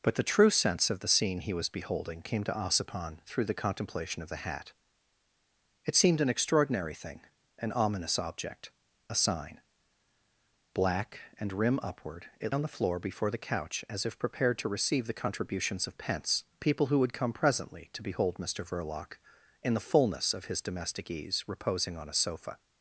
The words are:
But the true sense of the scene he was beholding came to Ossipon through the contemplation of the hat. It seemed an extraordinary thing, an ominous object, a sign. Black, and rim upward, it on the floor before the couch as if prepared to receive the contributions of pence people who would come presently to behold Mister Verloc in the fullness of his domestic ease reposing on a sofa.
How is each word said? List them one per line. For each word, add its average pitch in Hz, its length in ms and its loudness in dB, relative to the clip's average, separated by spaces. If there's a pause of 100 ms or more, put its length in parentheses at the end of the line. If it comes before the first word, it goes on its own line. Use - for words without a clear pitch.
But - 140 4
the - 80 2
true 214 260 8
sense - 400 2
of 95 120 0
the 101 60 -4
scene 110 340 4
he 98 120 -4
was 85 160 -2
beholding 82 520 -4
came 104 240 -2
to - 120 0
Ossipon 90 680 -4
through - 200 0
the 104 80 -2
contemplation 95 720 -4
of 78 60 -10
the 76 140 -6
hat. 76 300 -6 (1120)
It 147 100 -2
seemed 165 260 6
an 135 80 4
extraordinary 120 680 2
thing, - 260 -12 (380)
an 110 120 -2
ominous 104 460 0
object, - 540 -6 (380)
a 113 60 -4
sign. 80 460 0 (1120)
Black, 92 460 2 (200)
and 101 140 -4
rim 113 300 4
upward, 85 460 -8 (100)
it 113 160 -2
on 139 120 0
the 151 120 -4
floor 90 260 2
before 104 300 -2
the 113 80 -2
couch - 500 -4
as 104 180 -6
if 113 120 -4
prepared 123 400 2
to - 100 -4
receive 113 380 0
the 113 80 -4
contributions 95 720 -2
of - 140 -14
pence - 460 -2 (160)
people 147 280 2
who 143 120 4
would 127 140 4
come 120 200 0
presently 90 600 0
to - 80 -10
behold 98 360 0
Mister 90 260 -6
Verloc 80 520 -6 (480)
in 120 100 4
the 107 60 4
fullness - 520 4
of 95 140 -6
his - 160 -4
domestic 90 480 -6
ease 82 380 -4
reposing 92 500 -2
on 76 100 -8
a 76 60 -12
sofa. - 460 -4 (200)